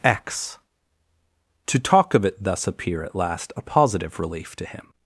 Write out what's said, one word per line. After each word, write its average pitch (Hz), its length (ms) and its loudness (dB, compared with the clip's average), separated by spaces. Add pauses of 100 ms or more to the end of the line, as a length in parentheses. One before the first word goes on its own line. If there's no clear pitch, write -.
X - 540 -2 (1080)
To - 120 2
talk 190 340 4
of 101 120 4
it 98 180 -2
thus 95 240 -2
appear 87 360 -4
at 73 120 -12
last 87 400 -4
a - 60 -10
positive 107 580 0
relief 82 380 -6
to - 80 -8
him. - 280 -18 (120)